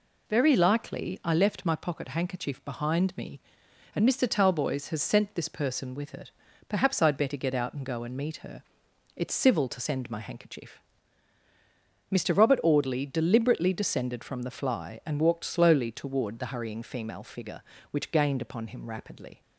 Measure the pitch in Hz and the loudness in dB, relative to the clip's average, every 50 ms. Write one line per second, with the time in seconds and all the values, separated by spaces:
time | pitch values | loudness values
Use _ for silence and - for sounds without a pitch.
0 | _ _ _ _ _ _ 214 226 269 311 277 196 170 185 214 233 - - - - | _ _ _ _ _ _ 2 4 6 6 6 6 6 6 4 2 0 -4 -6 -6
1 | - - 185 - - 175 160 165 185 208 - - - 170 156 - - 180 160 - | -4 -6 -6 -4 -2 0 4 4 4 4 2 0 -2 -2 -2 0 -2 -6 -6 -6
2 | - 135 127 160 180 180 - - - 151 131 - _ - 127 - 147 151 160 170 | -8 -4 -2 -2 -2 -2 -4 -6 -6 -6 -6 -6 _ -12 -6 -4 -2 0 2 2
3 | 185 185 - - - - 143 139 _ _ _ _ _ _ _ _ - - _ - | 2 0 0 -4 -8 -8 -10 -14 _ _ _ _ _ _ _ _ -20 -8 _ 2
4 | 208 247 254 - 262 - - - 196 190 175 156 139 143 - 143 - - 165 147 | 2 2 4 2 -2 0 2 4 4 4 4 2 0 -2 -2 -4 -4 -4 -4 -4
5 | - - - 208 208 - _ - 156 - - - 151 131 120 - 135 127 127 139 | -2 2 2 2 2 2 _ -6 -6 -6 -4 -4 -4 -2 -2 -4 -8 -8 -6 -8
6 | 143 - - - 139 - _ _ _ _ _ _ _ _ - 175 220 269 - - | -8 -8 -10 -14 -14 -18 _ _ _ _ _ _ _ _ 0 0 0 0 2 4
7 | 165 151 135 - 147 131 - 135 - 131 123 127 120 127 - 143 135 139 123 117 | 4 4 4 2 -2 -2 -2 -4 -2 -2 0 -2 -2 -4 -4 -8 -6 -6 -6 -6
8 | 120 120 127 131 143 156 156 - - - - - _ _ _ _ _ _ _ _ | -6 -6 -6 -6 -6 -6 -8 -10 -12 -14 -14 -14 _ _ _ _ _ _ _ _
9 | _ _ _ - - - - - - 269 214 165 135 123 - 127 - - 139 131 | _ _ _ -6 -6 -4 -4 4 4 4 6 6 0 0 -2 -8 -4 -4 -4 -4
10 | 123 - 113 104 - - 120 - - - - - - - - _ _ _ _ _ | -4 -6 -8 -8 -8 -10 -12 -14 -14 -16 -16 -16 -16 -18 -20 _ _ _ _ _
11 | _ _ _ _ _ _ _ _ _ _ _ _ _ _ _ _ _ _ _ _ | _ _ _ _ _ _ _ _ _ _ _ _ _ _ _ _ _ _ _ _
12 | _ _ 190 185 - - 160 180 214 226 220 - - 170 151 147 135 135 123 131 | _ _ -2 0 2 2 6 6 6 6 6 4 6 4 4 4 4 2 -2 -2
13 | 139 143 - 165 160 170 196 240 226 247 240 - 185 185 185 170 202 - - 131 | -4 -2 -2 0 2 4 4 4 4 4 2 2 2 0 0 0 -4 -2 -2 -2
14 | 123 127 120 120 - - 135 123 120 123 - - 143 131 120 92 82 82 110 113 | -2 -2 -4 -6 -8 -8 -8 -6 -6 -8 -8 -4 -2 -2 -2 -2 -6 -8 -10 -10
15 | _ 160 147 143 156 165 170 - - - - - 170 170 160 139 123 113 - - | _ -4 -2 2 2 2 2 0 -6 -6 2 4 6 6 6 4 2 -2 -6 -8
16 | - 135 135 135 120 101 113 113 127 117 131 120 117 113 107 113 113 - - 120 | -8 -4 -2 -2 -2 -2 -4 -6 -6 -6 -4 -6 -6 -6 -6 -8 -8 -8 -8 -6
17 | 110 110 90 92 110 - - 127 113 107 82 - _ - - - - _ - 143 | -6 -6 -8 -10 -12 -12 -12 -10 -10 -10 -12 -12 _ -20 -20 -20 -16 _ -6 -6
18 | - - - 156 147 147 139 127 117 _ - 117 113 104 - 123 117 117 113 110 | -6 0 2 2 2 2 0 -2 -4 _ -8 -8 -8 -8 -10 -10 -10 -10 -10 -10
19 | _ - 120 110 101 - - _ _ _ _ | _ -14 -16 -16 -16 -18 -18 _ _ _ _